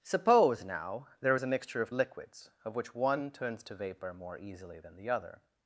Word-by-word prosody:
Suppose, 190 - +6
now, - - -7
there 130 0 +4
is 130 0 +1
a - - -2
mixture 130 -3 -2
of 115 - -3
liquids 125 0 -4
of 110 +1 -8
which 120 - -5
one 140 +3 0
turns 120 -5 -6
to - - -12
vapor 95 -1 -8
more 90 0 -12
easily 95 -3 -14
than 80 0 -19
the 100 +7 -10
other. 120 -8 -3
120 Hz, 200 wpm, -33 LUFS, 95-130 Hz, -, Suppose